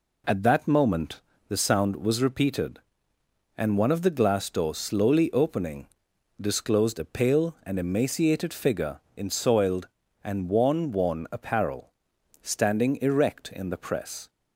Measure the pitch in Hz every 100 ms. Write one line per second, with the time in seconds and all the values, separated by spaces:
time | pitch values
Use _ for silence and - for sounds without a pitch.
0 | _ _ - 101 110 147 - 147 135 85
1 | 78 - _ _ _ 98 - 104 101 92
2 | 101 113 131 131 139 - 71 - _ _
3 | _ _ _ _ _ - 107 101 113 165
4 | 185 143 104 98 - - 82 76 - 104
5 | 110 156 165 127 156 - 82 71 - _
6 | _ _ _ - 104 - - 107 113 -
7 | 78 - 123 147 165 - - 95 87 98
8 | 131 - 160 156 170 - 147 92 76 69
9 | _ - 98 - 127 110 95 92 90 _
10 | _ _ 107 98 90 104 131 160 160 98
11 | 90 80 82 - - 113 85 65 - _
12 | _ _ _ _ - - 107 107 127 139
13 | 135 139 139 - - - 95 87 - 98
14 | - - - _ _